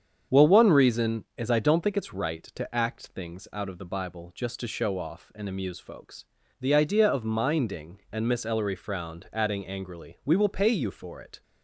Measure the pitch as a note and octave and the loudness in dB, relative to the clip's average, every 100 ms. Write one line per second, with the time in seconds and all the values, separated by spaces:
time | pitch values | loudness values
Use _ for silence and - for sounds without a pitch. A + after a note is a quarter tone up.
0 | _ _ _ C3+ D3+ G3+ A#3 C#3+ C3 A2+ | _ _ _ 6 8 8 8 8 6 4
1 | A2+ A2+ - - A2+ A#2 A2 E3 F3+ G3+ | 0 -2 -8 -8 0 2 4 2 0 -2
2 | - G2 E2+ E2 - - - A#2+ A#2 - | -6 -4 -4 -4 -12 -8 -4 -2 -2 -6
3 | - - E2+ E2+ - G#2 G2 F2+ F2+ F#2+ | -14 -10 -8 -10 -10 -8 -6 -8 -6 -6
4 | F#2 F2 F2 - A#2+ - A2+ - A2 F#2+ | -6 -8 -14 -8 -8 -6 -8 -4 -2 -2
5 | D#2+ E2 _ - G2+ F#2+ F#2 F2 - - | -4 -8 _ -8 -6 -4 -6 -6 -14 -16
6 | - - - _ _ _ C3 D3 D3+ G#3 | -16 -20 -20 _ _ _ 0 2 2 2
7 | G#3+ C3+ A2+ A2 B2+ D#3+ A2+ F2 D#2 F2+ | 2 2 0 0 0 0 0 -4 -10 -18
8 | _ A2 A#2 A#2+ A2 A2+ G2+ F#2+ - F#2+ | _ -4 0 0 0 -2 0 -4 -4 -6
9 | E2+ E2 - A2 G#2+ G2+ F#2 G2 F#2 E2+ | -6 -10 -8 -2 0 -2 -4 -6 -8 -10
10 | D2 - - F#3 G#3 - G#3 G#3+ A2+ - | -14 -10 0 2 2 2 0 2 -2 -6
11 | F2 D2 - - _ _ | -12 -12 -16 -20 _ _